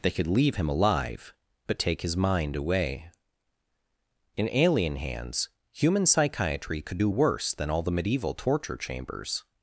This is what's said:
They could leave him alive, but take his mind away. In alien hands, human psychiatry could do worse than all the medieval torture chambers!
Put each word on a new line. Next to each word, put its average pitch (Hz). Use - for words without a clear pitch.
They 90
could 80
leave 123
him 82
alive, 80
but 104
take -
his 85
mind 90
away. 78
In 107
alien 123
hands, 62
human 185
psychiatry 82
could 90
do 104
worse 104
than 73
all 82
the 87
medieval 87
torture 139
chambers! -